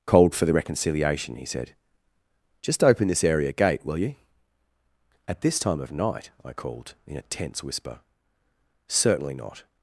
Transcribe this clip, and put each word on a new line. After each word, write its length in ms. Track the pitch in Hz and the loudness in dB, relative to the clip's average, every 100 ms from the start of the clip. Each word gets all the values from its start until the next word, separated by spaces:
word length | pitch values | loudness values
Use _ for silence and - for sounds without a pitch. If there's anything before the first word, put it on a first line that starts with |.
"Called 300 | - 92 87 | 6 8 8
for 100 | - | 4
the 80 | 82 | 2
reconciliation," 840 | 80 - 76 82 76 76 73 - 60 | 2 0 -4 -2 0 -2 -2 -6 -12
he 80 | |
said. 300 | 65 64 62 _ _ _ _ _ _ _ _ _ | -10 -10 -10 _ _ _ _ _ _ _ _ _
"Just 220 | - 160 | -6 4
open 240 | 147 117 98 | 6 6 2
this 160 | 87 | 2
area 300 | 85 78 71 | 2 2 0
gate, 320 | 71 98 73 | 2 2 2
will 140 | 76 78 | -4 -4
you?" 160 | 107 143 _ _ _ _ _ _ _ _ _ _ - | -4 -6 _ _ _ _ _ _ _ _ _ _ -10
"At 140 | 87 | -2
this 180 | 151 - | -2 0
time 220 | 110 78 | -2 -2
of 100 | 67 | -4
night?" 400 | 73 110 58 - _ | -4 -4 -4 -14 _
I 80 | 65 | -16
called, 420 | 60 - 60 - - - | -10 -10 -10 -16 -20 -14
in 100 | 71 | -14
a 40 | |
tense 400 | - - 71 - | -10 -10 -8 -8
whisper. 380 | 69 - 64 58 _ _ _ _ _ _ _ _ _ | -10 -10 -12 -16 _ _ _ _ _ _ _ _ _
"Certainly 480 | - 123 90 71 | 0 2 2 -2
not." 280 | 65 55 - _ _ | -10 -12 -16 _ _